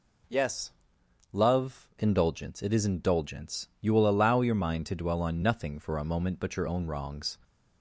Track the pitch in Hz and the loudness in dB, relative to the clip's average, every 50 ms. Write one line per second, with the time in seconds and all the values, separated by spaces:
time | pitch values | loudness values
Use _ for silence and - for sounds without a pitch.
0 | _ _ _ _ _ _ 117 135 135 120 - - - - _ _ _ _ _ _ | _ _ _ _ _ _ 0 0 0 0 -2 -8 -12 -14 _ _ _ _ _ _
1 | _ _ _ _ _ _ - 101 107 120 131 131 131 131 - - - _ _ - | _ _ _ _ _ _ 0 2 4 4 4 2 0 -4 -12 -16 -20 _ _ 0
2 | 113 107 98 92 85 82 73 - 80 78 - - - 101 110 110 101 104 95 82 | 0 2 4 4 4 2 2 -2 -10 -12 -10 -6 -2 0 0 2 2 0 -2 0
3 | - 98 90 82 76 73 71 67 - - - - - _ _ _ - 107 110 110 | 2 2 2 2 0 -4 -10 -12 -12 -10 -12 -12 -12 _ _ _ 0 2 4 4
4 | 107 104 101 101 107 113 123 127 123 120 113 101 90 82 82 82 82 - 95 82 | 4 4 4 4 4 4 4 2 2 2 0 0 0 0 -2 -2 -4 -4 -6 -4
5 | 85 85 85 85 85 85 85 85 87 110 113 - - 76 73 73 - - 80 76 | -2 -2 0 0 -2 -2 -2 0 0 0 0 0 -6 -8 -8 -8 -6 -4 -4 -4
6 | 76 80 82 85 87 92 90 - - 92 - - 87 - 85 90 85 80 76 71 | -2 -2 -2 -2 -2 -2 -2 -4 -6 -6 -4 -4 -4 -2 -2 -4 -4 -4 -4 -6
7 | 69 69 73 73 - - - _ - _ _ _ _ _ _ _ | -6 -8 -8 -8 -8 -10 -10 _ -20 _ _ _ _ _ _ _